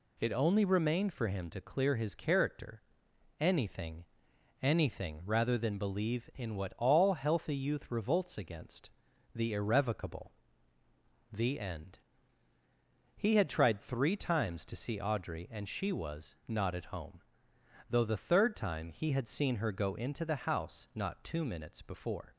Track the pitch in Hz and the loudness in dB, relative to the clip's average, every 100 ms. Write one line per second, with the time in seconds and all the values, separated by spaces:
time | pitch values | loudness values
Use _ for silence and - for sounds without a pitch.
0 | _ _ 120 104 156 208 190 185 156 170 | _ _ -2 2 4 4 4 4 4 2
1 | 202 - 107 98 85 98 - - 135 120 | -2 0 0 0 -4 -8 -6 0 2 2
2 | 110 - - 190 131 - - - _ _ | -2 -4 0 2 2 -2 -14 -14 _ _
3 | _ _ - _ 160 180 104 - 82 82 | _ _ -20 _ 2 2 0 -4 -6 -8
4 | - _ _ _ _ _ 135 165 151 - | -14 _ _ _ _ _ 2 4 2 0
5 | 87 78 92 113 117 120 110 101 101 98 | -6 -4 0 2 2 2 0 0 -2 0
6 | 110 120 - - 117 104 98 - 123 151 | -2 -2 -6 -8 -6 -4 -4 0 4 6
7 | 196 165 147 165 - 143 135 147 - 117 | 6 2 0 0 0 -2 -2 -4 -2 -4
8 | 104 175 - - 85 82 85 - - _ | 0 0 0 -6 -6 -10 -10 -14 -16 _
9 | _ _ _ 110 117 104 104 123 127 110 | _ _ _ -2 0 2 4 4 4 -2
10 | 92 - - _ _ _ _ _ _ _ | -6 -8 -14 _ _ _ _ _ _ _
11 | _ _ _ 104 120 143 98 78 82 - | _ _ _ -2 -2 0 -4 -6 -10 -20
12 | _ _ _ _ _ _ _ _ _ _ | _ _ _ _ _ _ _ _ _ _
13 | _ - 208 214 160 - 127 101 - 117 | _ -2 4 4 4 4 4 4 -2 0
14 | 147 202 - 165 101 85 - - - 107 | 2 0 0 0 0 -4 -6 -6 -4 -2
15 | 101 107 92 82 87 110 104 - 202 147 | 0 -2 -2 -8 -6 -6 -6 -2 -2 -2
16 | 78 76 - - - 110 95 87 - 90 | -2 -6 -10 -14 -4 0 0 -2 -6 -8
17 | 78 82 _ _ _ _ _ - - 120 | -8 -16 _ _ _ _ _ -20 0 0
18 | 110 107 - 180 226 202 95 80 82 - | 2 -2 4 4 4 0 -4 -2 -6 -4
19 | 156 135 123 - 139 117 110 95 98 92 | 0 0 0 0 2 2 0 0 -2 0
20 | 123 143 160 143 - 127 85 - - 117 | -4 -4 -2 -2 0 -2 -2 -6 -6 -4
21 | 95 - - 170 156 85 78 - - 95 | -4 -4 -6 -4 -2 -4 -8 -12 -12 -8
22 | 120 95 - | -4 -6 -6